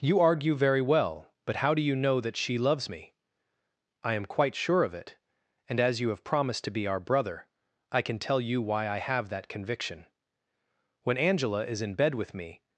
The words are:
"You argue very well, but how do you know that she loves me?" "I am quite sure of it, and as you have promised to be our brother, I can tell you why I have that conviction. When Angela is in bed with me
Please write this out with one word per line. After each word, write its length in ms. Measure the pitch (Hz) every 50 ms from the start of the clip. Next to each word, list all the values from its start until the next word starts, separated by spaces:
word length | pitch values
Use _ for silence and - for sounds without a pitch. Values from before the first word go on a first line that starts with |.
| 135
"You 160 | 139 190 196
argue 360 | 170 165 170 156 139 160 151
very 260 | 131 139 135 135 135
well, 500 | 131 127 156 156 117 87 80 80 - _ _ _ _
but 120 | - 117
how 180 | - 135 143 156
do 60 | 156
you 140 | 151 143 139
know 240 | 131 135 139 131 127
that 140 | 113 117 -
she 220 | - - - 123
loves 320 | 117 120 135 156 139 -
me?" 280 | - 90 76 - - _ _ _ _ _ _ _ _ _ _ _ _ _ _ _ _ _ _
"I 120 | - 117 113
am 120 | 107 101
quite 300 | - - - 147 135 -
sure 300 | - - - 175 185 147
of 100 | 95 87
it, 220 | 85 - - - _ _ _ _ _ _ _ _ _ _
and 140 | - 123 117
as 180 | 120 127 123 110
you 80 | 120
have 160 | 117 104 - _
promised 400 | - 156 147 139 127 113 - -
to 120 | 113 98
be 100 | 110 101
our 140 | 98 98 95
brother, 480 | 90 - 131 139 123 98 85 80 - _ _ _ _ _ _ _ _ _
I 100 | - 127
can 160 | 120 - 113
tell 220 | 104 - - 139 131
you 220 | 123 117 123 123
why 260 | 113 104 107 107 107
I 120 | 104 101 101
have 280 | - - 131 127 110
that 220 | 98 101 98 95 _
conviction. 560 | - 107 98 101 120 - - - 85 82 82 _ _ _ _ _ _ _ _ _ _ _ _ _ _ _ _ _ _ _ _
When 140 | 123 123
Angela 480 | 123 147 180 196 170 131 110 101 104 113
is 160 | - 117 104
in 140 | 110 104 95
bed 200 | 92 139 160 143
with 180 | 113 101 - -
me 280 | 95 87 82 82 _ _ _ _